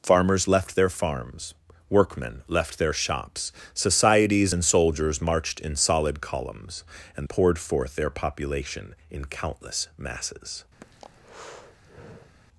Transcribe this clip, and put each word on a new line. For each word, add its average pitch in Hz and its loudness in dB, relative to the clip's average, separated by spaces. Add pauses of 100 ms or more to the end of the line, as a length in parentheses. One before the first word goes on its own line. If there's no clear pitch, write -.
Farmers 92 4
left 95 2
their 95 4
farms, 69 -6 (340)
workmen 65 2
left 82 -2
their 78 2
shops, - -4 (240)
societies 104 4
and 87 0
soldiers 78 2
marched 82 -2
in 78 -8
solid 78 0
columns, 62 -10 (320)
and 71 -6
poured 90 4
forth 65 -4
their 76 -2
population 71 -6 (160)
in 71 -8
countless - -8 (100)
masses. - -10 (1900)